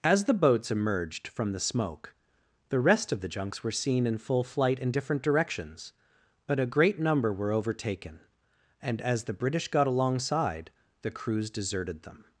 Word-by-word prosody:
As 195 +6 +6
the 270 - +4
boats 125 - +4
emerged 100 -8 -2
from 110 -4 -3
the 95 - -5
smoke, - - -3 0.5
the 135 - +2
rest 210 - +5
of 100 - -2
the 95 - -5
junks 95 +3 -7
were 115 - -2
seen 125 +3 +1
in 115 -1 0
full 125 +3 0
flight 130 +1 +1
in 125 - -1
different 140 +2 -1
directions, 105 - -1 0.5
but 145 -1 +1
a 130 - +3
great 155 +11 +4
number 150 -8 +2
were 105 +1 -2
overtaken, 105 -6 -3 0.6
and 115 -2 -3
as 120 -2 -1
the 110 - -4
British 130 - -1
got 145 -2 +4
alongside 130 - 0 0.3
the - - -3
crews 110 -1 -3
deserted 95 -6 -4
them. - - -19
120 Hz, 175 wpm, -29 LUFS, 105-140 Hz, 0.6 s, As